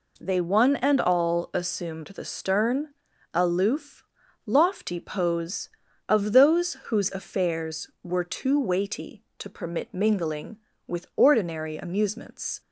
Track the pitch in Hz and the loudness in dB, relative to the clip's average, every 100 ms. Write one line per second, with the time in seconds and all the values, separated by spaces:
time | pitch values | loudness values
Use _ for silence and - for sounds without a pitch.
0 | _ _ 175 185 170 202 262 285 285 277 | _ _ -2 -2 2 4 4 4 2 2
1 | - 175 170 170 170 180 175 - 170 160 | 2 2 2 0 0 -4 -4 -6 -8 -8
2 | 151 - - - - 196 233 262 302 _ | -10 -12 -10 -6 0 2 2 0 -4 _
3 | _ _ _ 170 180 175 196 285 - - | _ _ _ 0 0 2 0 0 -6 -20
4 | _ _ _ _ - 254 349 403 - 180 | _ _ _ _ 0 2 2 0 -8 -8
5 | - 190 175 170 170 - - _ _ _ | -6 -2 0 0 -4 -8 -12 _ _ _
6 | - 214 208 233 294 339 349 - - 214 | 0 0 4 6 6 4 -2 -8 -2 0
7 | 190 190 - 202 180 165 160 156 - _ | 0 -6 -6 -2 0 -2 -6 -8 -14 _
8 | 175 180 175 - 254 285 220 180 202 - | -4 -2 -2 -4 0 0 2 0 -2 -6
9 | - - _ _ - - 180 170 - 180 | -10 -14 _ _ -14 -8 -4 -4 -4 0
10 | 214 202 160 151 151 - _ _ - 175 | 0 2 -2 -4 -8 -14 _ _ -8 -8
11 | - - 262 269 175 160 156 156 175 190 | -6 4 6 6 0 -4 -6 -6 -4 0
12 | 208 - - - - - _ | 0 -2 -14 -12 -12 -12 _